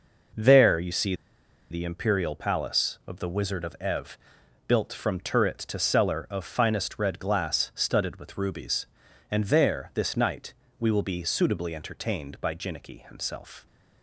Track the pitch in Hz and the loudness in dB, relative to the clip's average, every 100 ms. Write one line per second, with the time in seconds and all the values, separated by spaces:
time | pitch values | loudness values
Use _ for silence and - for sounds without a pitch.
0 | _ _ _ 113 110 139 110 82 87 - | _ _ _ 2 8 10 10 6 -2 -2
1 | 98 92 _ _ _ _ _ 85 87 85 | -2 -4 _ _ _ _ _ -6 -4 -2
2 | 113 98 82 73 104 87 69 - - - | 0 2 0 -2 -2 -2 -2 -2 -4 -8
3 | - 92 87 95 98 95 85 - 95 80 | -12 -6 -4 -2 -2 -2 -6 -6 -4 -4
4 | 67 - - - _ _ - 117 104 - | -6 -20 -20 -20 _ _ 2 2 2 -4
5 | 107 92 - 123 101 - - 92 - 123 | -2 -2 0 2 2 -2 -10 -4 2 2
6 | 101 80 80 98 - - 113 107 - - | 2 -2 -6 -8 -4 0 2 0 -4 -2
7 | 104 87 95 101 80 - - - - 113 | -4 -2 -2 0 0 -4 -6 -6 0 0
8 | 92 - 76 - 98 87 60 - - _ | 0 -6 -12 -4 -4 -4 -6 -6 -8 _
9 | _ - _ 107 101 151 127 71 - - | _ -20 _ -2 2 4 4 0 -4 -4
10 | 104 - 110 73 - _ _ _ 113 104 | -2 0 0 -2 -14 _ _ _ 0 2
11 | 98 87 85 - 170 95 87 78 - 85 | 0 -4 -4 0 0 0 -4 -6 -10 -6
12 | 117 92 71 73 85 80 98 78 - 58 | -4 -4 -6 -6 -6 -4 -8 -8 -12 -16
13 | - - - - - - _ _ _ _ | -16 -10 -8 -8 -14 -20 _ _ _ _